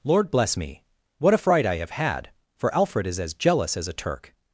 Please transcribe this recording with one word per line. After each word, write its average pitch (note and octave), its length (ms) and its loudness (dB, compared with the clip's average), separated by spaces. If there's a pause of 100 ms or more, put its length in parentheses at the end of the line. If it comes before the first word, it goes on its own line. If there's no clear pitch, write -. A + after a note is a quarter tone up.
Lord F3 280 2
bless A#2+ 260 2
me, D2+ 260 -8 (360)
what F#3 160 4
a G#3+ 40 2
fright F3 300 2
I F#2 120 0
have E2 120 -6
had! G#2+ 400 -6 (260)
for - 200 -2
Alfred D3 320 0
is F2+ 140 -4
as D#2+ 120 -6
jealous D#3+ 440 0
as F2 100 -6
a F2 60 -8
Turk." - 420 -8 (180)